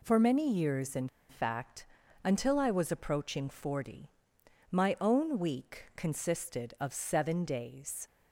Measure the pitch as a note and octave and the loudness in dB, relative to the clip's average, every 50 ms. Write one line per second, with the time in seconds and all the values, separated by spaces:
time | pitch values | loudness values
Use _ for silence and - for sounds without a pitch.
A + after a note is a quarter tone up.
0 | - - A3+ A3 A3+ A#3+ B3+ C#4+ D#4 C#4+ A3 F3+ D#3+ D3 C3+ C3+ C3+ C3 - C3+ | 2 4 4 6 6 6 6 4 2 2 2 2 2 2 2 0 -2 -2 -4 -4
1 | C3 B2+ _ _ _ - - - B2+ A2+ A2+ A#2 B2 - _ - - - - _ | -4 -4 _ _ _ -20 -6 -4 -2 -2 -2 -4 -8 -10 _ -20 -20 -20 -20 _
2 | _ _ - - - F3+ G3 G3+ - C4 C#4+ C#4+ C#4 B3+ G3 F3+ E3 - E3 - | _ _ -20 -4 2 2 2 4 4 2 2 4 2 2 2 0 0 0 -4 -6
3 | - - D3+ D3 C#3+ - - D3 C#3 C3+ - - - D3 C#3+ C#3+ B2+ - - - | -2 -2 -2 -2 -2 -4 -6 -4 -4 -6 -8 -6 -6 -4 -4 -2 -4 -6 -12 -16
4 | C#3 - _ _ _ _ _ _ _ - _ _ _ _ - F#3 F#3+ G3 - - | -18 -20 _ _ _ _ _ _ _ -20 _ _ _ _ 2 2 4 2 2 2
5 | F#3+ G#3 A#3+ C4+ D#4+ D#4+ D4 G3 F3 E3 C3+ B2+ - _ - - - - _ - | 2 4 4 4 4 2 0 0 0 0 -2 -2 -6 _ -18 -18 -18 -18 _ -4
6 | - D#3+ D3 - - F3 E3+ - - - - B2 A#2+ A#2+ - _ C#3+ C3 - - | -2 -2 -2 -2 -2 -2 -2 -2 -4 -8 -6 -6 -6 -6 -6 _ -6 -6 -4 -8
7 | - - - D#3 D3 D#3+ E3 F3 F3 D3+ C#3 A#2+ A#2+ B2 C3 C3+ C#3 - - - | -4 0 0 0 2 2 0 -2 0 -2 -2 -4 -4 -8 -12 -14 -12 -12 -12 -12
8 | - _ _ _ _ _ | -14 _ _ _ _ _